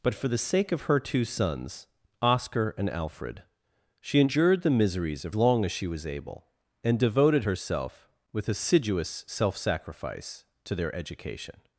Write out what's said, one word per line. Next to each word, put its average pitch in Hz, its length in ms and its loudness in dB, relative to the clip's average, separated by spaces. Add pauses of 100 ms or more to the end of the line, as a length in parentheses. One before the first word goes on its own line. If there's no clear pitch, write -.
But 117 120 0
for - 120 -4
the 117 100 0
sake 190 340 0
of 160 120 -4
her 143 160 2
two 123 260 0
sons, 73 640 -4 (340)
Oscar 120 560 2
and 101 120 -2
Alfred, 76 540 -6 (580)
she - 180 2
endured 165 440 4
the 165 80 4
miseries 87 540 2
of 85 100 -6
long 117 300 4
as 87 60 -2
she - 160 -6
was 82 180 -6
able, 71 400 -8 (380)
and 117 160 2
devoted 127 460 4
herself 87 640 -4 (240)
with 107 160 -2
assiduous 107 800 0
self - 280 0
sacrifice - 880 -6 (200)
to - 100 -6
their 87 200 -2
education. - 680 -10 (180)